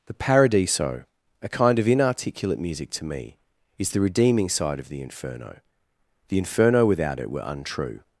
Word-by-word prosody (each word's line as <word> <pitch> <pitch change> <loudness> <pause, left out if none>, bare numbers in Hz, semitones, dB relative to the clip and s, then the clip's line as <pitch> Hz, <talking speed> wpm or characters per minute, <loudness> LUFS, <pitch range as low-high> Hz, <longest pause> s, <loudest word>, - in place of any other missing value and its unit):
The 115 - -11
'Paradiso,' 100 - +3 0.4
a - - -8
kind 120 0 +3
of 115 -1 +1
inarticulate 125 0 0
music 85 -3 -7
to - - -6
me, 70 -5 -10 0.4
is 100 - -2
the 100 - -1
redeeming 105 +1 +2
side 75 -5 -1
of 70 - -13
the 70 -2 -10
'Inferno'; 65 -2 -12 0.7
the 95 - 0
'Inferno' 115 +6 +4
without 80 -8 -1
it - - -8
were - - -7
untrue. 70 0 -8
95 Hz, 160 wpm, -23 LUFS, 70-115 Hz, 0.7 s, Inferno